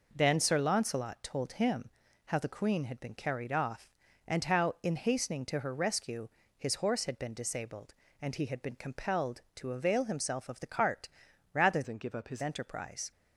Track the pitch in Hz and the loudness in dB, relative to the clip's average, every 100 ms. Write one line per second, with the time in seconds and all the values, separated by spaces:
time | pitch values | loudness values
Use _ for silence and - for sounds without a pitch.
0 | _ 151 143 156 - 156 143 202 220 131 | _ 4 4 6 4 4 4 2 2 -2
1 | 120 - - 139 123 - 240 160 - _ | -4 -8 -6 -4 -4 2 2 2 -6 _
2 | _ _ - 156 143 - 214 190 123 123 | _ _ -2 -2 -2 -2 0 0 -2 -6
3 | 123 110 151 127 120 147 131 113 - _ | -8 -4 -2 -2 0 0 0 -4 -14 _
4 | _ _ - 165 151 180 170 - 175 165 | _ _ -2 0 4 4 4 0 -2 0
5 | 226 254 - 151 127 147 131 131 190 - | 2 2 0 -4 -2 -2 -2 0 0 0
6 | - 117 113 _ _ _ 143 - 196 233 | -4 -8 -8 _ _ _ -2 2 2 2
7 | - 127 120 113 117 123 113 104 107 _ | -2 -4 -6 -4 -4 -4 -6 -10 -14 _
8 | _ _ 143 135 131 123 131 120 139 - | _ _ -6 -2 -2 -2 -6 -6 -8 -4
9 | - 185 131 120 _ - 131 127 170 226 | 0 2 0 -4 _ -8 -6 0 2 4
10 | 240 156 - 131 - 120 - - 208 - | 2 -2 -2 -4 -6 -10 -6 2 2 2
11 | - - - _ _ 143 185 170 127 110 | -12 -20 -20 _ _ 4 6 4 -2 -4
12 | 123 120 - 127 143 151 - - 92 - | -4 -6 -6 -4 -4 -4 -8 -8 -8 -8
13 | - _ _ | -10 _ _